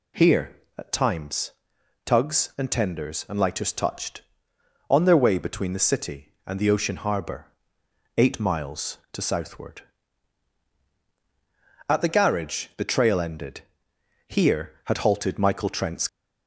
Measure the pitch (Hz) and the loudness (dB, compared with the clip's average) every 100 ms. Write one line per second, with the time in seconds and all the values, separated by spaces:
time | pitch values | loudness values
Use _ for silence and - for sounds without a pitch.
0 | _ - 175 101 67 - _ - - - | _ 4 6 6 0 -14 _ -18 -8 0
1 | 127 85 73 - - _ _ _ _ _ | 0 0 -6 -8 -8 _ _ _ _ _
2 | - 120 147 151 - - 135 117 101 80 | 2 2 4 -2 -4 -6 -4 -2 -2 -2
3 | 76 76 - 101 92 - 104 - - - | -6 -8 -6 0 0 0 -6 -2 -4 -4
4 | - - _ _ _ _ _ _ _ 147 | -14 -14 _ _ _ _ _ _ _ 4
5 | 185 165 120 92 - - 92 95 - 135 | 6 6 6 2 -4 -4 -4 -2 0 -2
6 | - 69 - _ - 98 101 104 - 90 | -4 -12 -16 _ -10 0 2 2 0 -4
7 | 104 101 90 69 - _ _ _ _ _ | -2 -4 -4 -12 -14 _ _ _ _ _
8 | _ - 127 - 104 80 71 76 - - | _ 2 2 2 -2 -2 -4 -8 -10 -12
9 | _ - - 90 82 - 69 - _ _ | _ -10 -4 -4 -4 -14 -16 -16 _ _
10 | _ _ _ _ _ _ _ _ _ _ | _ _ _ _ _ _ _ _ _ _
11 | _ _ _ _ _ _ _ _ - 156 | _ _ _ _ _ _ _ _ -2 0
12 | 170 202 190 90 78 - - - 101 - | 2 2 2 0 -4 -8 -10 -6 -2 2
13 | 117 92 85 80 69 - _ _ _ _ | 4 2 -2 -6 -10 -12 _ _ _ _
14 | _ _ _ - 165 78 78 _ - 113 | _ _ _ 2 4 2 -4 _ -4 2
15 | 110 98 98 87 98 98 98 - 87 85 | 2 2 -2 2 2 2 -4 -2 -4 -4
16 | - _ _ _ | -8 _ _ _